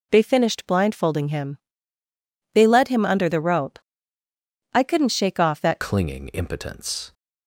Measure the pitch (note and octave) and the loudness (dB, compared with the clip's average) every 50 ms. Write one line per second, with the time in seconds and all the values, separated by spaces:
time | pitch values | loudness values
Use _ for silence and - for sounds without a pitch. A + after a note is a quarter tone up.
0 | _ _ - A3 A3 - C4+ B3+ A#3+ A3 - - - - F#3 F3+ G3 G#3+ G#3+ - | _ _ 2 2 4 4 2 2 2 0 -2 -6 -6 -2 0 0 0 0 0 -2
1 | F#3 E3 D3+ D3+ C#3+ D3 D3+ D3 C#3 C#3 C#3+ _ _ _ _ _ _ _ _ _ | -2 -2 -2 -2 -4 -4 -6 -6 -6 -8 -12 _ _ _ _ _ _ _ _ _
2 | _ _ _ _ _ _ _ _ _ _ _ G#3+ A3 A3 A#3 B3 C#4 C4 B3+ A#3 | _ _ _ _ _ _ _ _ _ _ _ 4 6 6 6 4 4 2 0 0
3 | G#3 F#3 F#3+ G3 F#3 E3 E3+ D#3+ D3+ F3 F3 D#3+ C#3 - _ - _ _ _ _ | 0 0 0 0 0 0 -2 -2 0 0 0 0 -2 -4 _ -18 _ _ _ _
4 | _ _ _ _ _ _ _ _ _ _ _ _ _ _ - A3+ C4+ - E4+ E4 | _ _ _ _ _ _ _ _ _ _ _ _ _ _ 0 0 0 2 0 0
5 | D4 A3+ - - G3+ F#3+ - - F3 D#3+ D3+ - - E3+ - _ - - - G2+ | 0 0 0 -2 -2 -2 0 0 0 0 0 -2 -2 -2 -2 _ -6 -4 -2 -2
6 | F2 D2 C2+ C2 C2+ - - - E2+ - - - - - - - - - - - | -2 -2 -6 -10 -14 -10 -8 -8 -6 -6 -8 -10 -10 -14 -14 -12 -10 -10 -10 -10
7 | - - _ _ _ _ _ _ _ | -12 -14 _ _ _ _ _ _ _